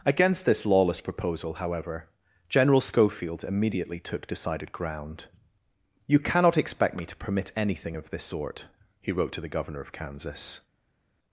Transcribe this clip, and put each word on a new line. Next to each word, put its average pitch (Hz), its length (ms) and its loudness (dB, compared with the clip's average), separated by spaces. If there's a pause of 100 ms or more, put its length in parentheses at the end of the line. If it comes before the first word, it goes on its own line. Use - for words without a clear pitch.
Against 180 400 2
this 117 200 4
lawless 95 360 4
proposal, 85 540 -4
however. 85 540 -6 (400)
General 135 320 6
Schofield 90 640 2
immediately 95 560 -2
took - 280 -8
decided 80 440 -4
ground." 78 560 -8 (800)
You 143 120 6
cannot 175 380 4
expect 147 380 2
me 87 100 -6
to - 100 -10
permit 95 400 -2
anything 92 420 -2
of 78 140 -10
this - 140 -4
sort," - 460 -6 (320)
he 101 100 -4
wrote 85 220 -2
to 80 80 -8
the 80 80 -10
Governor 76 320 -6
of - 120 -14
Kansas. 71 680 -6 (720)